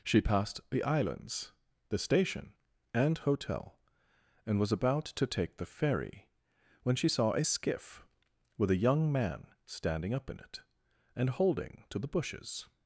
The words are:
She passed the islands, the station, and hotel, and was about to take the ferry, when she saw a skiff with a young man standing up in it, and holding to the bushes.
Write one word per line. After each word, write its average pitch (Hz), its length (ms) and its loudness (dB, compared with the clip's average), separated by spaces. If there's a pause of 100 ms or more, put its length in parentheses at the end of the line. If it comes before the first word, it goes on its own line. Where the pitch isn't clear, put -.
She - 180 6
passed 101 380 0 (120)
the - 120 -2
islands, - 680 -2 (380)
the 101 100 -2
station, - 560 0 (380)
and 147 260 2
hotel, - 600 -2 (680)
and 104 140 2
was 104 120 2
about 131 340 2
to - 220 -2
take - 300 -4
the 87 80 -6
ferry, 85 640 -2 (540)
when 127 120 2
she 160 140 0
saw 117 260 2
a 156 100 0
skiff - 640 -4 (540)
with 98 120 2
a 95 120 4
young 147 280 4
man 110 440 -2 (100)
standing 82 480 -4
up - 160 -6
in - 100 -8
it, - 220 -18 (540)
and 127 160 0
holding 151 580 -2
to - 100 -4
the 143 80 -4
bushes. - 600 -6 (180)